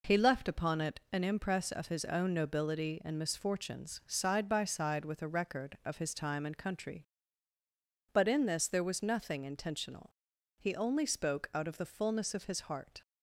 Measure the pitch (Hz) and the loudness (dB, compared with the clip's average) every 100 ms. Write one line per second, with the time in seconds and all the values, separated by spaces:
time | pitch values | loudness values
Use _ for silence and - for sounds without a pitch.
0 | - 208 240 254 - - 170 160 156 - | 6 8 8 6 0 2 2 2 0 -4
1 | _ 190 185 208 - 190 - - 147 165 | _ 0 2 0 2 0 0 -6 -4 -4
2 | - 185 185 175 151 151 151 156 156 156 | -2 0 2 2 2 0 0 0 -2 -4
3 | 156 156 156 - 202 202 - 127 - - | -4 -2 -2 -2 -2 -2 -4 -10 -10 -12
4 | - - 190 208 202 214 202 - 156 151 | -6 -2 2 0 2 0 0 0 0 0
5 | 156 156 156 170 175 135 139 - - - | -4 -6 -2 -2 -2 -6 -8 -8 -8 -4
6 | 160 - 151 147 147 156 196 185 - 156 | -4 -2 -4 -2 -4 -4 -6 -6 -8 -10
7 | - _ _ _ _ _ _ _ _ _ | -16 _ _ _ _ _ _ _ _ _
8 | _ 208 196 285 240 165 - 185 180 185 | _ 4 6 4 4 2 2 2 0 0
9 | 208 226 - 147 135 139 170 147 - - | 0 -2 -2 -4 -4 -6 -4 -4 -6 -10
10 | - _ _ _ _ _ 202 180 226 285 | -16 _ _ _ _ _ -4 0 0 2
11 | 302 - 156 143 - 156 160 156 175 - | 0 0 0 0 -2 -2 -2 -4 -8 -2
12 | 214 220 - 196 - 185 - 139 - - | 0 0 -2 -4 -4 -6 -4 -8 -8 -20
13 | _ _ | _ _